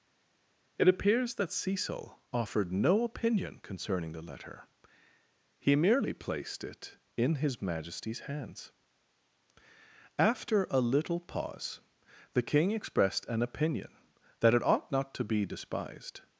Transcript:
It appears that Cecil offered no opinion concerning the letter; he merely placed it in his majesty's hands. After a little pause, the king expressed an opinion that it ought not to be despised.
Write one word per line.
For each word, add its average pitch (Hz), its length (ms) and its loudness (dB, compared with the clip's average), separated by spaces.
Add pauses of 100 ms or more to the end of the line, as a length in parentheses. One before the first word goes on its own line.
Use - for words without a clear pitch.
(800)
It 160 100 8
appears 220 460 2
that 190 160 -2
Cecil - 720 -6 (100)
offered 107 400 0
no 143 320 4
opinion 226 600 -2
concerning 90 500 -4
the 80 80 -8
letter; 80 460 -14 (920)
he 143 160 2
merely 196 380 2
placed - 540 -6
it - 320 -14 (180)
in 139 200 2
his 135 260 -2
majesty's 85 680 -6
hands. - 460 -10 (1500)
After 208 500 2
a 135 120 4
little 156 400 0
pause, - 580 -6 (540)
the 123 80 4
king 160 300 2
expressed 113 560 0
an 113 140 0
opinion 131 560 -2 (440)
that 117 120 8
it 120 100 4
ought 220 280 2
not 135 220 0
to - 100 -4
be 104 220 0
despised. - 800 -8 (160)